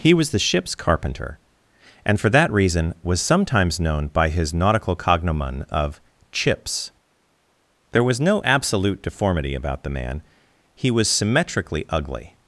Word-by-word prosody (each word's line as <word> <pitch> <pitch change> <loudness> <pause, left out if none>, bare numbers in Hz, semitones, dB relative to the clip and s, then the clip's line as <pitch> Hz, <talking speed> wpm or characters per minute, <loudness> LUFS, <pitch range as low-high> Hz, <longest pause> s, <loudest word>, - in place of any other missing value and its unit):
He 170 +2 +7
was 160 -3 +1
the 105 - 0
ship's 90 - +1
carpenter; - - -3 0.7
and 105 0 +2
for - - +1
that 150 +5 +6
reason 90 -5 +1
was 90 0 0
sometimes 110 - +2
known 75 -3 -2
by 80 +2 +1
his 80 -1 -2
nautical 95 +2 +1
cognomen 75 -7 -1
of" 75 -1 -3 0.3
Chips.'' - - -1 1.0
There 115 - +4
was 125 0 +1
no 200 +7 +2
absolute 100 -8 +1
deformity 80 -9 -2
about 65 - -6
the - - -7
man; 65 +3 -7 0.5
he 130 - -1
was 115 -4 +2
symmetrically 105 +3 +1
ugly. 70 -5 -6
90 Hz, 145 wpm, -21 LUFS, 75-115 Hz, 1.0 s, He